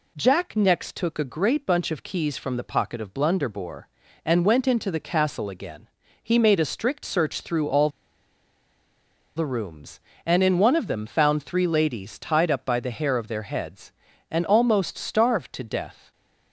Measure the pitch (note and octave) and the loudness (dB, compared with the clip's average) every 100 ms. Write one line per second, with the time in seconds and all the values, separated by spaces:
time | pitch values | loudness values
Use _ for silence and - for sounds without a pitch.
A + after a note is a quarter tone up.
0 | _ - B3 D4+ F4+ G#3+ G3 F3 - - | _ 0 2 2 0 2 2 2 -2 -6
1 | E3+ - C3+ D3+ G3+ C#4+ - F3 - D#3 | -4 -2 -6 0 0 0 0 0 0 -8
2 | - F#3 D3+ C3+ C#3+ B2 - B2 G#2 A2+ | -6 -2 -2 -4 -6 -6 -2 -2 -2 -6
3 | G#2 C3+ D3+ F#3 B2+ G2+ F2 D2 - _ | -8 -2 0 0 -2 -4 -8 -10 -16 _
4 | _ _ - F3 F3 B3 B3+ A#3+ G3+ D#3+ | _ _ 0 2 4 2 2 0 -2 -4
5 | - D#3+ D3+ - G2+ F#2 F2 D#2 F#2+ _ | -2 0 0 0 -6 -6 -12 -14 -20 _
6 | _ _ - A#3 A3 F#3 D#3 - A#3 D4+ | _ _ 0 4 4 4 0 0 -4 -4
7 | - F#3+ D#3 - - E3 D3 C#3+ D3+ - | -4 -2 -2 -4 -4 -2 2 2 2 -2
8 | _ _ _ _ _ _ _ _ _ _ | _ _ _ _ _ _ _ _ _ _
9 | _ _ _ D#3+ D3+ B2 G2 D#2 C#2+ - | _ _ _ -6 -2 -2 -4 -10 -16 -20
10 | _ _ - F3 F#3 F3 G#3+ D#4+ G3 A2 | _ _ 0 2 4 4 4 4 0 -4
11 | A2 - D3 D3+ - F3+ F3+ D#3 D#3 A#2 | -2 2 2 2 -2 -2 0 2 0 -2
12 | F#2+ - - D#3 E3+ C#3 - B2 B2 A2+ | -10 -14 -2 0 2 0 0 -2 -2 -4
13 | D3 B2+ A2 A2 G#2+ C3+ D#2+ G2 - _ | -2 -2 -2 -6 -4 -6 -6 -12 -20 _
14 | _ _ _ E3 F3 A3 A#3+ G#3 F#3 - | _ _ _ -2 2 2 4 2 0 -8
15 | - G#3+ A#3+ G#3+ - - A2+ G#2 D#2 - | -4 2 2 0 -4 -10 -6 -4 -6 -14
16 | - _ _ _ _ | -20 _ _ _ _